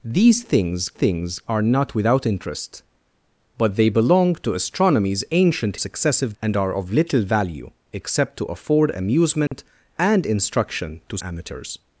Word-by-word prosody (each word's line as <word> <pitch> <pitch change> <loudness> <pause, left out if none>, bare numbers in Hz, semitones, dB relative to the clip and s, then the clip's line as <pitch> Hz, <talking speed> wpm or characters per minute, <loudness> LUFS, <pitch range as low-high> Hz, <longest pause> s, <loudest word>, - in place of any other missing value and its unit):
These 225 - +4
things 90 - -1
things 85 -1 -2
are 110 -2 0
not 130 +5 +1
without 115 +4 +2
interest; 100 -5 -5 0.7
but 110 -4 +1
they 110 0 +4
belong 175 - +4
to - - -1
astronomy's 100 - +1
ancient 165 - +2
successive, 130 +3 -1
and 110 -2 -2
are 95 -1 0
of 95 0 -6
little 150 -5 +2
value 95 -7 -2 0.2
except - - -2
to - - -4
afford 150 0 +1
amusement 145 - 0 0.3
and 190 +2 +3
instruction 100 -6 -2
to 100 - -7
amateurs. 85 -2 -10
110 Hz, 135 wpm, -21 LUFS, 95-155 Hz, 0.7 s, These